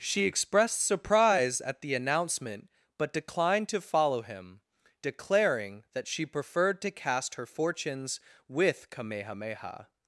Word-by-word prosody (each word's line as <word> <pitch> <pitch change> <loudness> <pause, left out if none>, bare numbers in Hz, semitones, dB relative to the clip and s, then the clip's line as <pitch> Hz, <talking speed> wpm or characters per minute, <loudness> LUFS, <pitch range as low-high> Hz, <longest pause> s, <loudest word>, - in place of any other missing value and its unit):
She 200 -1 +2
expressed 225 +3 +3
surprise 200 - +5
at 135 - -7
the 145 -2 -4
announcement, 140 -4 -1 0.3
but 150 -1 -2
declined 175 +6 +1
to 210 - 0
follow 150 -9 +1
him, 95 -2 -15 0.4
declaring 110 - +1
that 130 - -7
she 160 - -2
preferred 175 +7 0
to 200 -2 -3
cast 130 -7 -2
her 125 - -9
fortunes 145 -3 -3 0.3
with - - +1
Kamehameha. 110 0 -9
150 Hz, 125 wpm, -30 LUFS, 125-195 Hz, 0.4 s, surprise